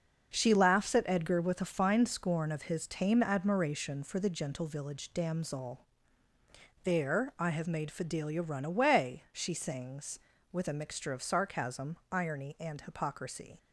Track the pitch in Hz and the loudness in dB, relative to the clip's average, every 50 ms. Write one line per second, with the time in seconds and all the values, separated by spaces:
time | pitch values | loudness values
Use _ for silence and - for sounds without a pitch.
0 | _ _ _ _ _ _ - - - 233 214 196 190 180 185 202 196 - - 233 | _ _ _ _ _ _ -4 2 6 6 8 8 8 8 8 6 2 4 2 2
1 | - - 185 175 165 - 180 175 170 180 180 - 185 - - - 190 190 208 226 | 4 4 0 0 2 2 2 2 2 2 0 -2 -4 -6 0 0 2 4 6 4
2 | 247 - - - - 180 175 165 156 151 156 143 - - 170 156 - - - - | 4 2 0 -4 -2 0 0 0 0 -2 -4 -6 -4 -4 -4 -4 -4 -8 -4 -2
3 | 185 196 226 240 233 - 202 196 175 202 202 190 175 147 147 - - - 143 139 | 2 4 4 4 4 4 2 2 2 2 2 2 2 0 0 -4 -6 -6 -6 -6
4 | 139 - - 190 190 208 170 - 156 143 143 - 170 151 147 147 139 143 147 139 | -8 -4 -4 -2 0 0 -2 -2 -4 -4 -4 -4 -6 -6 -4 -6 -6 -6 -8 -10
5 | - - _ 175 170 165 160 165 160 - - 131 131 123 123 - _ _ _ _ | -12 -6 _ -2 -2 0 -2 -2 -4 -4 -6 -6 -6 -8 -10 -12 _ _ _ _
6 | _ _ _ _ _ _ _ _ _ _ - - - - _ _ _ 185 175 165 | _ _ _ _ _ _ _ _ _ _ -20 -20 -20 -20 _ _ _ 2 2 2
7 | 143 135 156 202 254 277 _ - 170 175 151 160 160 175 165 156 156 151 - - | 2 2 2 0 0 -2 _ -2 0 0 0 0 -2 -2 -2 -2 -4 -6 -6 -6
8 | 180 156 170 160 151 151 151 170 175 160 151 131 135 156 175 214 262 302 277 196 | -4 -2 -2 -2 -2 -2 -2 -2 -2 -2 -4 -4 -4 -2 2 4 6 6 6 6
9 | 135 127 127 - - _ _ - - - 165 - - - 135 127 127 127 135 143 | 4 2 -8 -12 -18 _ _ -8 -6 -6 -6 -4 -6 -6 -6 -6 -8 -10 -12 -12
10 | - - - - _ _ _ _ _ _ - 175 185 - 147 147 151 - - - | -10 -12 -12 -14 _ _ _ _ _ _ -4 -4 -2 -2 -4 -4 -6 -8 -8 -8
11 | - 156 135 123 - - 185 175 196 190 - 165 123 127 131 - 135 147 165 - | -6 -6 -6 -6 -2 0 0 0 0 0 -2 -4 -4 -4 -4 -6 -8 -8 -8 -10
12 | _ _ 190 185 175 160 151 139 135 143 143 _ 165 160 151 143 - - - - | _ _ -4 -2 -2 -2 -4 -6 -8 -10 -10 _ -8 -8 -8 -10 -12 -14 -6 -4
13 | 160 147 - - 143 127 - - - - - - _ _ | -4 -4 -4 -6 -10 -10 -10 -12 -14 -16 -18 -20 _ _